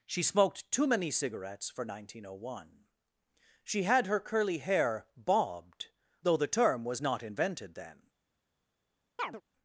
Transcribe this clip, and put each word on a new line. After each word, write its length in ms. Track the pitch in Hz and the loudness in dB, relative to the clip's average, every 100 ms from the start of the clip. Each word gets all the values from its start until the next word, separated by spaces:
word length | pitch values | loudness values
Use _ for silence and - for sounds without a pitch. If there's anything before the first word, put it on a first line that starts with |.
She 180 | - - | -4 -2
smoked 460 | - 208 196 - - | 2 6 4 2 -4
too 160 | - 285 | 2 4
many 240 | 226 165 | 2 0
cigarettes 580 | - 131 104 95 101 - | -2 -2 -4 -8 -8 -10
for 160 | - | -6
nineteen 400 | 117 104 101 113 | -6 -8 -10 -12
oh 80 | 98 | -12
one. 520 | 95 117 113 80 85 _ _ _ _ _ _ _ _ | -10 -10 -10 -12 _ _ _ _ _ _ _ _ _
She 200 | - 202 | -4 -2
had 240 | 180 254 190 | 4 2 4
her 120 | 202 | -2
curly 380 | - 220 208 165 | 0 0 0 -2
hair 500 | 135 185 131 110 - | 0 2 2 0 -8
"bobbed" 720 | - 107 214 127 87 85 _ - _ _ _ | -6 2 2 2 -6 -14 _ -18 _ _ _
(though 140 | 175 156 | 0 2
the 100 | 143 | 2
term 380 | 220 226 127 | 2 2 2
was 180 | 117 123 | -4 -2
not 220 | 139 117 | -2 -2
invented 500 | 113 104 185 165 95 | -4 -2 -2 -2 -10
then). 300 | 85 82 73 _ _ _ _ _ _ _ _ _ _ _ - 214 233 _ _ | -12 -14 -16 _ _ _ _ _ _ _ _ _ _ _ -8 -8 -8 _ _